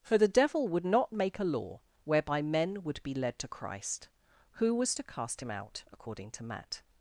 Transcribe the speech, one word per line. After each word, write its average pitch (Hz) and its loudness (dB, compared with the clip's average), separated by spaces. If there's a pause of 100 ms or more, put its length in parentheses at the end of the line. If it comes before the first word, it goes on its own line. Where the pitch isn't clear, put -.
For - 4
the 214 8
devil 269 4
would 175 0
not 220 4
make 196 -2
a 214 -4
law 113 -2 (260)
whereby 151 2
men 160 0
would 151 -6
be 135 -6
led 131 -2
to - -4
Christ, - -10 (440)
Who 226 2
was 247 0
to 269 -6
cast - -8
him 123 -8
out, 104 -10
according - -12
to - -12
Matt. - -10 (180)